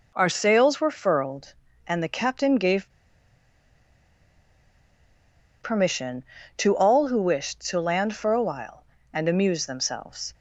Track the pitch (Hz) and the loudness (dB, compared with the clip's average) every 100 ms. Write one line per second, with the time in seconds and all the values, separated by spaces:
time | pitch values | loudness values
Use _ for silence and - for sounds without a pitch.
0 | _ - 180 - 208 220 269 277 311 - | _ -2 0 2 4 6 4 2 -4 -2
1 | 202 151 135 139 - - _ _ - 170 | 0 0 -2 -8 -16 -20 _ _ -6 -4
2 | 160 - 240 254 277 262 180 196 - _ | -4 -2 -4 0 2 2 2 0 -4 _
3 | _ _ _ _ _ _ _ _ _ _ | _ _ _ _ _ _ _ _ _ _
4 | _ _ _ _ _ _ _ _ _ _ | _ _ _ _ _ _ _ _ _ _
5 | _ _ _ _ _ _ - 220 185 - | _ _ _ _ _ _ -6 0 0 0
6 | 127 127 - - - - 202 - 196 262 | -8 -10 -12 -20 -20 -2 0 4 4 4
7 | 294 247 180 143 - - - 180 170 180 | 2 0 0 0 -4 -10 -6 -4 -2 0
8 | 208 208 214 226 214 135 113 - _ _ | -2 -2 0 0 -2 -6 -12 -16 _ _
9 | _ 160 160 180 196 165 - 131 - 123 | _ -4 0 2 2 0 -6 -6 -6 -6
10 | - - - _ | -12 -14 -14 _